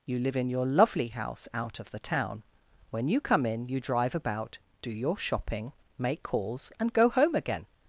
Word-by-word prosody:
You 125 -4 -2
live 135 +2 0
in 125 -1 +1
your 125 0 0
lovely 145 - +5
house 85 - -5
out - - -4
of - - -12
the - - -8
town. - - -2 0.5
When 115 +4 -2
you 255 - +3
come 140 - +3
in, 115 +2 -3
you 135 +1 -2
drive 125 0 0
about, 110 -9 -4 0.2
do 120 - -6
your 125 - -2
shopping, 115 - -2 0.3
make 125 +3 -2
calls, 115 +7 -3
and 230 +1 0
go 230 +1 +7
home 280 +7 +4
again. - - -2
125 Hz, 200 wpm, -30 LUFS, 115-155 Hz, 0.5 s, go